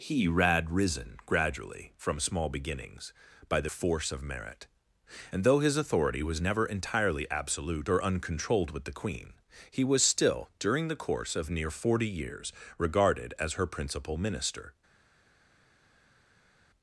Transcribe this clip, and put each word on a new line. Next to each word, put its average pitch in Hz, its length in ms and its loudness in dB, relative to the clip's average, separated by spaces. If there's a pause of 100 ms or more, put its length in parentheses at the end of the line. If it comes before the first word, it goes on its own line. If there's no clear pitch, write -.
He 127 260 2
rad 82 440 4
risen 85 560 -2
gradually 80 680 -2
from 78 240 -4
small 80 300 0
beginnings 67 640 -8 (340)
by 78 140 2
the 76 80 -4
force 80 440 -2
of 69 120 -6
merit; 62 440 -10 (680)
and 95 100 0
though 135 160 8
his 147 180 4
authority 76 460 2
was 78 180 -2
never 104 240 0
entirely 95 680 -2
absolute 76 580 -4
or 92 120 4
uncontrolled 92 680 0
with 71 140 -8
the - 120 -8
queen, - 360 -6 (360)
he - 140 -2
was 135 220 4
still, - 460 2 (100)
during 143 260 2
the 160 80 -2
course - 400 -4
of 82 160 -2
near 78 180 -2
forty 117 380 2
years, 76 460 -6 (260)
regarded 82 640 4
as 80 140 -2
her 92 120 0
principal 73 500 -4
minister. - 600 -4 (2000)